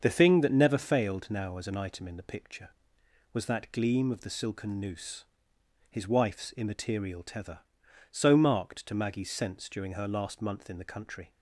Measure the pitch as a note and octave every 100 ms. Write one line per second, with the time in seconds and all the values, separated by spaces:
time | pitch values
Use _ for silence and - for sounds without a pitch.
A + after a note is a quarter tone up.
0 | A#2+ - F3 F3+ C#3+ C3+ D3 C#3 - C#3+
1 | G#2 F#2+ - G#2 F#2+ F2+ F#2 G2 G2 -
2 | F#2 F2 - G#2 _ - - _ _ _
3 | _ _ _ A#2+ - A2+ - A#2+ A#2 B2+
4 | C3 A2 G#2 - A2+ G#2 G#2+ G2+ G2 E2+
5 | - - _ _ _ _ _ _ _ A#2+
6 | F#2+ A#2+ A2 - - - G#2+ G#2+ - G#2+
7 | G2 F2 - A2+ - - _ _ _ -
8 | _ - D3 D3 D3+ G#2+ F2+ - - G#2+
9 | G#2 G2 F#2+ - G#2+ F#2 - G#2 F#2+ G2
10 | G2+ G#2 G2 - G#2+ G2+ - F2+ - G2+
11 | A2 - F2 _